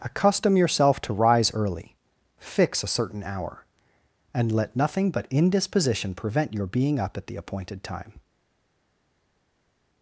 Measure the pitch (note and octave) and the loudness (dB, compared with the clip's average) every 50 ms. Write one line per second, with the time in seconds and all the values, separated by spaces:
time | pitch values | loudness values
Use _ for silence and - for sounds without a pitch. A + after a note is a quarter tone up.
0 | - - - - - G3+ F#3+ - - G3+ G3 F#3 F3+ D#3+ - - C#3+ C#3 C3+ - | -10 -8 -4 4 4 4 4 4 2 4 4 4 4 2 4 4 4 4 4 2
1 | - - G#2+ F#2+ A2+ A2+ A#2 A#2 A2 - - G#2+ G#2+ G2+ F2 E2 - - _ _ | -2 -6 0 4 6 6 6 6 4 2 0 -2 -2 -2 -2 -6 -10 -14 _ _
2 | _ _ _ _ _ _ _ _ - - - - F3+ - - - - G2+ - - | _ _ _ _ _ _ _ _ -20 -6 2 2 2 2 0 -6 -6 -4 -4 -4
3 | A2+ F#2 - G#2 F#2+ G2 G2 F#2+ E2+ - - - _ _ _ _ _ _ _ _ | -4 -4 -6 -10 -8 -8 -8 -6 -8 -8 -10 -14 _ _ _ _ _ _ _ _
4 | _ _ _ _ _ _ - B2+ A#2 A2+ A2 A2 G#2+ - _ A#2+ C#3+ D3+ - F#3+ | _ _ _ _ _ _ -2 0 0 2 2 0 -2 -2 _ -2 -2 0 0 0
5 | G3 G3 D3 A2+ - - - C#3+ E3 F#3 F#3 G3 - - - G3+ D#3 C3 G#2+ - | 0 0 0 -2 -6 0 2 2 2 4 2 0 -2 0 -2 0 0 2 0 -2
6 | - G2 F2+ - - G#2+ G#2+ D3 D#3 - G#2+ G#2 G2+ F#2 - B2 C3 C#3+ D3 B2+ | -4 -6 -8 -6 -6 -2 -2 -2 -2 -2 -4 -6 -6 -2 0 0 0 0 0 -2
7 | G2 - _ G2+ - - G2+ G2 - - - G2 F#2+ - G2+ F#2+ - - F#2 F2 | -2 -4 _ -10 -12 -10 -12 -12 -10 -8 -8 -8 -8 -8 -12 -12 -10 -10 -12 -12
8 | - A2 - - _ _ _ _ _ _ _ _ _ _ _ _ _ _ _ _ | -12 -16 -20 -20 _ _ _ _ _ _ _ _ _ _ _ _ _ _ _ _
9 | _ _ _ _ _ _ _ _ _ _ _ _ _ _ _ _ _ _ _ _ | _ _ _ _ _ _ _ _ _ _ _ _ _ _ _ _ _ _ _ _